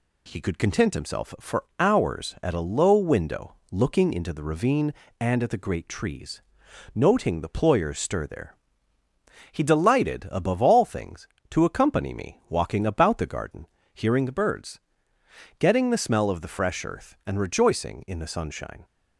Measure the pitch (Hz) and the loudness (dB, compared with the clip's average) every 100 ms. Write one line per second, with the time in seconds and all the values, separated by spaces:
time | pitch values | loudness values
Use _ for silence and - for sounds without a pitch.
0 | _ _ - 90 101 85 104 95 233 90 | _ _ -14 -6 -4 0 0 4 2 2
1 | - 53 - - - - _ - 185 208 | -6 -6 -8 -12 -6 -6 _ -2 2 2
2 | 82 - - - - 85 85 117 185 208 | 0 -4 -10 -8 -4 -4 -2 2 6 6
3 | 180 120 76 60 - _ _ 92 131 - | 4 2 2 -6 -10 _ _ 0 2 4
4 | 185 87 85 76 76 80 120 147 151 - | 2 0 -4 -6 -6 -2 0 2 0 -4
5 | - _ 117 123 117 104 101 85 - - | -20 _ 0 0 0 -4 -2 -4 -4 -8
6 | 101 67 69 - _ _ _ - - 107 | -8 -8 -14 -16 _ _ _ -20 -10 2
7 | 151 254 - 82 78 - 160 123 76 71 | 4 4 0 -4 -6 0 2 2 0 -6
8 | - 92 73 - - _ _ _ _ _ | -6 -4 -6 -10 -16 _ _ _ _ _
9 | _ _ _ - - - 151 156 190 262 | _ _ _ -20 -14 -4 2 4 6 4
10 | 80 62 95 95 87 90 131 240 220 - | 0 -4 -6 -4 -2 2 4 4 2 -6
11 | - - - _ _ - 165 - 294 - | -12 -16 -20 _ _ 0 0 2 0 0
12 | 69 60 - - _ 85 85 104 107 104 | -4 -8 -12 -16 _ -2 0 0 0 2
13 | 180 240 - 60 53 - - _ _ - | 2 2 -4 -4 -8 -12 -20 _ _ -4
14 | 110 127 127 143 208 - - - _ _ | 0 2 0 -2 -2 -4 -12 -20 _ _
15 | _ _ _ - - _ 165 233 254 233 | _ _ _ -20 -20 _ 2 4 2 0
16 | - 110 104 90 87 - 92 - - - | 2 2 2 0 -6 -2 -2 -2 -10 -12
17 | - _ - 98 95 - 240 - - 53 | -16 _ -6 -4 -2 2 2 2 -8 -12
18 | - 85 80 - 78 - - 76 - _ | -10 -8 -6 -6 -8 -8 -14 -14 -20 _
19 | _ | _